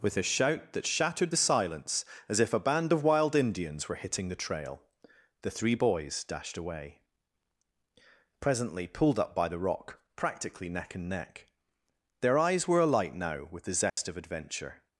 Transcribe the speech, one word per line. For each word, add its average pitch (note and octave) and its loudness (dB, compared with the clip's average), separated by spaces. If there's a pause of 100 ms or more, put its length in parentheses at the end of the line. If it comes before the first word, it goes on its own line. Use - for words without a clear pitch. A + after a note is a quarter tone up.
With G#2 2
a F#2+ 2
shout - 0
that - -4
shattered D#3+ 0
the E3 -2
silence F2+ 0 (240)
as G#2+ 2
if A2+ 6
a A2+ 2
band D#3 2
of D#3 2
wild D#3 4
Indians F2+ 0
were F2 -4
hitting F#2+ -6
the F2+ -6
trail, C#2+ -6 (600)
the - -4
three A#2 2
boys F2+ 0
dashed - -10
away. E2 -10 (1400)
Presently A2 -2
pulled C#3+ 2
up - -2
by E2+ 2
the E2+ -4
rock, - -4 (180)
practically - -6
neck F2 -8
and F2+ -6
neck. - -8 (720)
Their B2+ 4
eyes F3 2
were F3 6
alight A#2 4
now D#2 -4
with F2 -12
the F#2 -4
zest - 0
of F2 -8
adventure. D2+ -10 (160)